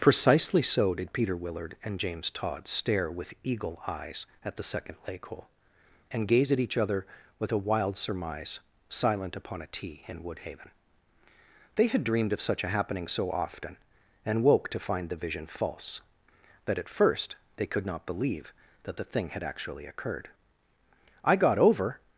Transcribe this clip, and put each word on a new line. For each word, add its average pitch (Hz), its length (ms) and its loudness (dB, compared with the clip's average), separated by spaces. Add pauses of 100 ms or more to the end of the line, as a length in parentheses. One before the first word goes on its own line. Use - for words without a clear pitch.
Precisely 147 600 6
so 98 320 2
did 90 180 -6
Peter 95 240 0
Willard 85 460 -8
and 101 160 -6
James 87 320 -4
Todd - 360 -6
stare 95 440 0
with 87 320 -8
eagle 101 440 -4
eyes 78 380 -6 (180)
at - 140 -8
the - 60 -4
second - 320 -4 (120)
lake 92 200 -10
hole, - 200 -12 (640)
and 110 180 -2
gaze 127 240 6
at 127 80 4
each 123 160 -2
other 101 300 0 (320)
with 107 140 -2
a 113 60 2
wild 101 420 2
surmise, 80 600 -4 (260)
silent 101 480 0
upon 87 260 -8
a 78 120 -12
tee 78 340 -10
in 85 160 -10
Woodhaven. 82 460 -10 (1040)
They 240 120 6
had 202 180 2
dreamed 110 260 4
of 101 100 0
such - 220 0
a 90 60 -4
happening 98 400 -2
so 95 200 0
often 85 460 -4 (500)
and 113 160 2
woke 127 280 6
to - 100 -4
find 90 300 -4
the 85 80 -4
vision 80 300 -6
false, - 540 -4 (640)
that 95 140 0
at 85 80 -8
first - 480 2 (220)
they 104 100 -2
could 98 180 -2
not 87 220 -6
believe 90 460 -4 (320)
that 90 100 -8
the 104 100 -6
thing 92 260 -4
had 85 120 -6
actually 73 420 -8
occurred. - 440 -8 (960)
"I 160 100 6
got 143 240 4
over!" 123 400 6 (180)